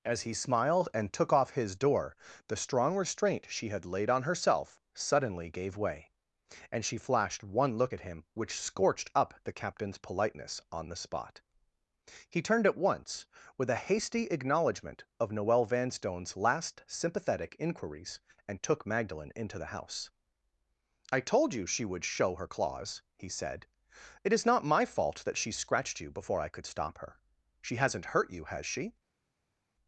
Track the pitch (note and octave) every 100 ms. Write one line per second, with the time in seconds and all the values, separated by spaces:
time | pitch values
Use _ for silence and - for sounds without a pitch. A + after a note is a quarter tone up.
0 | A2+ A#2+ A2+ A2 - A#2 C3 F3 E3+ A2
1 | G2+ - E3 D3 B2+ C#3 G#2+ F#2+ C#3 A2+
2 | C#2 - - - - G#2+ - A#2+ C3+ G3
3 | F#3 - G#3 C#3 - - A2+ G2+ F2 F#2
4 | G#2+ B2+ C3 F3 - F2+ - - _ -
5 | - C#3+ B2+ F2+ E2+ F2+ F#2+ G2 G2+ D#2
6 | - _ _ _ _ - - A#2 G#2 A2+
7 | - A#2+ G2 - G2+ G#2 C#3 A2 B2+ G2+
8 | F#2 E2 - G#2+ A2 - - - F#3+ -
9 | - C#3 B2+ - - - G#2 - G2+ F#2
10 | - F#2 G#2+ D2+ - - _ E2 D#2+ E2+
11 | - D2+ A#1 - _ _ _ _ _ _
12 | - - - F3 - A3+ G3+ - F3+ G2
13 | - - - - - - B2 A#2 - G#3
14 | - A#3 A3 E3 C3 D3+ D3+ G2 D2+ C2
15 | - _ A2 G#2+ G#2 A#2+ A2 B2 B2+ -
16 | G#2 F2+ F2+ F#2+ A2 D3 - - - -
17 | E3 F#3+ - F#2+ E2+ - D#3+ F3 E2 D2+
18 | - - _ _ - G2 - D#3 G2+ A2+
19 | G#2+ D#2 D2 - G#2+ G2 D#2 G2 - -
20 | - _ _ _ _ _ _ _ _ _
21 | - C3 - A#3+ D#4 C3 F#2+ - G#2+ F2+
22 | - - G#2+ F2 E2+ - E2 C2 - -
23 | _ _ F#2 - D#2 C2 - _ _ -
24 | - - G3 G#3+ A#3 A#3+ D3 D#3 A#3+ -
25 | D2+ - - - A#2 G#2 - A#2+ C3+ -
26 | D2+ E2+ - F#2+ D#2 - - - D#2 -
27 | - - _ _ _ _ - A#2+ C3+ G#2
28 | - F3 - F2 D2+ D#2 - - G3 _
29 | _ _ _ _ _ _ _ _